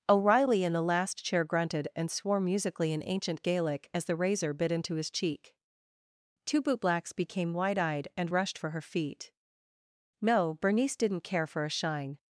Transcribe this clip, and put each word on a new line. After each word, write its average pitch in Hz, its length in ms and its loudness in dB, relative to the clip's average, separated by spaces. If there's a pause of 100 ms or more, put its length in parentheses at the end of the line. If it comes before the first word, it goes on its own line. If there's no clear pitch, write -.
O'Reilly 208 540 6
in 170 100 0
the 165 80 2
last 175 420 -2
chair 170 200 0
grunted 160 520 -2
and 165 140 -4
swore 202 300 -2
musically 180 540 0
in 156 120 -4
ancient 185 380 -4
Gaelic 165 500 -2
as 175 120 -2
the 175 100 0
razor 180 380 0
bit 165 180 0
into 165 240 -2
his 156 160 -4
cheek. - 440 -4 (920)
Two 302 160 2
bootblacks 180 540 0
became 170 380 -2
wide 190 240 0
eyed 156 380 0
and 170 160 -2
rushed 185 280 0
for 156 140 -6
her 160 100 -6
feet. - 500 -6 (920)
No, 190 400 2
Bernice 220 340 2
didn't 196 260 0
care 160 260 -2
for 151 160 -4
a 151 60 -2
shine. 147 500 -4 (180)